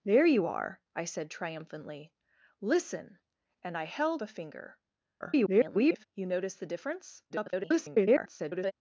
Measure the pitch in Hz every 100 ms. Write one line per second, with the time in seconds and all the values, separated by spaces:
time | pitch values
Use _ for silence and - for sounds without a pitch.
0 | 202 226 339 247 165 - - 185 _ -
1 | 170 - 156 - 170 160 160 156 147 147
2 | 156 _ _ _ _ _ 202 339 - 175
3 | - - _ _ _ _ 180 170 160 -
4 | 311 320 208 - 156 - - - _ _
5 | _ _ - 294 196 196 - 196 285 -
6 | _ - 185 180 190 - 165 175 277 359
7 | - - _ 214 214 185 202 320 - 147
8 | 196 - - - 151 180 196 -